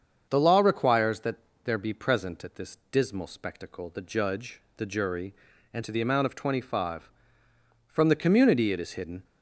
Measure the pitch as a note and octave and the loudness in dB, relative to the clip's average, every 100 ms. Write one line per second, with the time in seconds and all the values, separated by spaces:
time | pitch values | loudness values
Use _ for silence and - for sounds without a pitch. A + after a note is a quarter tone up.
0 | _ _ _ C#3 D#3+ F#3+ G3+ - C3 A#2 | _ _ _ 2 6 6 4 2 2 4
1 | A2 G#2+ A#2 G#2 _ _ - A2+ G#2+ G2+ | 2 -2 -6 -8 _ _ -6 -4 -4 -6
2 | - A#2+ F#2 E2 F2+ - F#2+ - _ C3+ | -2 -2 -2 -10 -14 -12 -14 -16 _ -2
3 | A#2+ G2 E2 - F#2 - F#2 - F2 G#2 | -2 -6 -10 -12 -12 -12 -18 -12 -12 -12
4 | F2+ A2+ G2+ G2+ B2 - _ _ G#2+ G#2 | -6 -4 -2 -4 -10 -18 _ _ -6 -4
5 | G2 F2 F#2+ _ _ _ _ A2+ A2 A2 | -4 -4 -8 _ _ _ _ -10 -6 -4
6 | A#2 C#3 C3+ - C#3+ C3+ - A2 F2 E2 | 0 0 -2 -4 -6 -6 -4 -4 -4 -8
7 | - _ _ _ _ _ _ _ _ - | -16 _ _ _ _ _ _ _ _ 2
8 | D#3 D3 E3+ G#3 C4 C3 G#2+ F#2 E2 - | 4 4 4 6 6 4 2 0 -4 -8
9 | E2+ F2+ _ _ | -10 -10 _ _